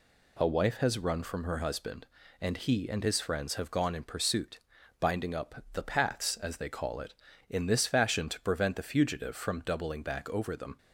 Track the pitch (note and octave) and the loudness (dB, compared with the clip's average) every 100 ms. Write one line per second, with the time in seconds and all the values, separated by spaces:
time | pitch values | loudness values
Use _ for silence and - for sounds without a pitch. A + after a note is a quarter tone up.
0 | _ _ _ - E2+ D#2+ G#2 - B2+ A2 | _ _ _ 2 4 6 4 4 0 2
1 | F2 E2 E2 F2+ F2 E2 D#2+ - - - | 0 0 -2 -4 -2 -2 -2 -2 -6 -10
2 | - - - - F#2 F2+ - A2+ F2+ G#2+ | -16 -20 -20 -4 -2 0 2 2 2 0
3 | G#2+ - - D#2 D2 - E2+ F#2 F2+ E2 | 2 0 0 -2 -2 -4 -2 0 0 0
4 | C#2+ - - A2 - - _ - - _ | -6 -2 0 0 -2 -12 _ -20 -20 _
5 | E2+ F2+ F2 E2 D2+ - - - - C#3 | 2 4 -2 -2 -4 -10 -8 -8 -2 2
6 | C3+ - - - E2+ - C#2+ - B1 A#1+ | 2 0 -4 -2 -6 -6 -8 -4 -4 -4
7 | - - - - _ F#2+ F2 A2+ - B2+ | -10 -14 -20 -20 _ -2 4 4 4 4
8 | A2 - D#2+ - - F2 G2 F#2 - C#3 | 4 2 -2 -2 0 2 2 0 0 2
9 | D3 - B1 - - E2+ - - D#2+ D2+ | 2 2 -6 -4 -4 -2 -2 -2 -2 -4
10 | D2 C2+ - G#2 G#2+ D2+ B1+ - _ | -4 -4 -2 -2 -2 -4 -6 -10 _